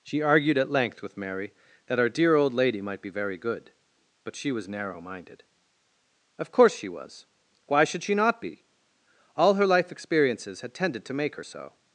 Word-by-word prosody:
She 150 - -4
argued 150 0 +4
at 135 +1 0
length 125 -7 0
with - - -13
Mary 95 +1 -8 0.3
that 125 0 -2
our 120 -1 +4
dear 160 +7 +3
old 140 -3 +3
lady 125 -4 +1
might 100 -1 -8
be 100 - -10
very 100 -1 -5
good, 115 +5 -7 0.5
but - - -12
she 145 - -4
was 110 -7 -6
narrow 100 -4 -8
minded. 90 0 -15 1.0
Of - - -8
course - - +7
she - - -9
was; - - -15 0.4
why 145 +2 +5
should 165 +2 -4
she 205 - 0
not 225 +3 +2
be? - - -12 0.7
All 200 - +5
her 200 0 +3
life 180 -2 +3
experiences 120 - -1
had 125 - -12
tended 185 -1 -3
to 130 - -9
make 145 +1 -3
her - - -12
so. - - -15
130 Hz, 195 wpm, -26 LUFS, 100-155 Hz, 1.0 s, course